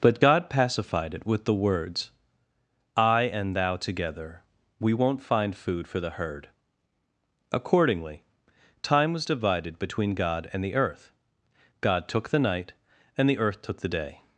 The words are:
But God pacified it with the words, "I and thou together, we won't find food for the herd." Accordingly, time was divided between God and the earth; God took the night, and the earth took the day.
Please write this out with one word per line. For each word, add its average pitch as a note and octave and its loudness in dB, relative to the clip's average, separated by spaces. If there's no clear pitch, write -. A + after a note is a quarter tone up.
But A#2+ 6
God D#3 4
pacified G#2 0
it D#2 -10
with A2 0
the A2 2
words, F#2 -2
"I A2+ 4
and G2 -2
thou F#2 0
together, E2+ -8
we A2+ 2
won't B2+ 0
find G#2 0
food F2 -4
for - -4
the E2+ -4
herd." D#2 -8
Accordingly, G#2+ 0
time D3 2
was E3 -6
divided F#2 -2
between G2+ -2
God E2 -2
and F#2+ -4
the G2 -4
earth; B2 -4
God F2+ 0
took - -2
the D#3 2
night, F#2 -2
and C#3 2
the C#3 2
earth G#2+ 0
took - -8
the F#2 -4
day. E2 -4